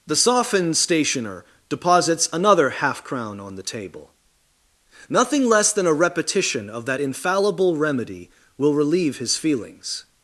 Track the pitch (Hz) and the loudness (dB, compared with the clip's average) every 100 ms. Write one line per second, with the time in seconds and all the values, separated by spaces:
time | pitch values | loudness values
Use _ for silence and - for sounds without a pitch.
0 | - 151 233 247 233 196 170 151 - 165 | -2 2 4 2 2 0 0 0 0 0
1 | 143 135 107 92 - _ _ 147 175 175 | 0 -2 -6 -12 -18 _ _ -4 4 4
2 | 165 160 - 165 202 196 135 - 143 120 | 4 0 -2 2 4 6 4 0 -2 -2
3 | - 135 110 101 98 95 - 113 95 78 | -8 -8 -8 -10 -12 -10 -10 -10 -12 -14
4 | 73 _ _ _ _ _ _ _ _ - | -20 _ _ _ _ _ _ _ _ -20
5 | - 180 254 294 247 214 - - 180 151 | -2 0 2 2 4 4 4 2 2 2
6 | 175 170 156 196 - 127 104 113 117 131 | 2 0 -2 -2 -2 -4 -8 -8 -6 -4
7 | 139 131 185 190 208 175 185 156 151 135 | -4 -4 -2 0 0 2 0 2 0 -2
8 | 104 90 87 _ _ - 143 147 147 180 | -4 -12 -16 _ _ 0 2 2 2 2
9 | 160 123 120 - 160 131 92 - - - | 0 -2 -4 -2 -2 -2 -4 -14 -12 -12
10 | - _ | -14 _